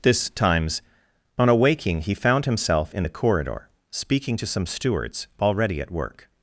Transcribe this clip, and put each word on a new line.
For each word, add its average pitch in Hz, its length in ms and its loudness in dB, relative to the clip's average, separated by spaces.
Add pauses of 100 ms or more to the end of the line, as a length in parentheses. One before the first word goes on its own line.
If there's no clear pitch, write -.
This 123 260 2
times 82 520 0 (560)
on 123 120 4
awaking 117 520 2
he 98 120 -2
found 127 320 0
himself - 480 0
in 90 120 -2
the 85 60 -2
corridor 82 600 -2 (280)
speaking 135 400 -2
to 107 140 -4
some 95 180 -2
stewards, 82 640 -4 (120)
already 101 400 0
at 69 120 -8
work. 73 360 -6 (140)